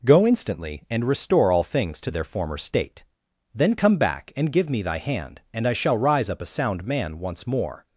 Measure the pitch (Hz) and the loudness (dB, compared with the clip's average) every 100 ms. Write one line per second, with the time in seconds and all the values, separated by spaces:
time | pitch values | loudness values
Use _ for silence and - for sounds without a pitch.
0 | 117 156 220 247 - 78 80 76 _ 117 | 8 6 6 2 0 -6 -6 -10 _ -2
1 | 120 135 - 180 101 87 85 147 90 78 | 0 -2 2 4 4 4 2 -2 -4 -6
2 | - 80 78 98 78 73 - - 71 - | -6 -6 -6 -6 -6 -4 -2 -2 -4 -12
3 | _ _ _ _ _ 107 170 226 208 185 | _ _ _ _ _ 0 0 4 2 4
4 | 95 69 - - 151 151 160 120 87 80 | 0 -2 -10 -4 0 0 0 -2 -2 -4
5 | 139 120 67 57 _ 110 120 117 160 113 | -4 -6 -8 -16 _ -4 -2 0 0 2
6 | 139 147 98 87 - - 127 92 98 139 | 2 2 0 -4 -4 -2 -2 -4 -4 -4
7 | 82 80 90 90 - 127 82 60 _ | -4 -6 -8 -8 -4 -2 -4 -8 _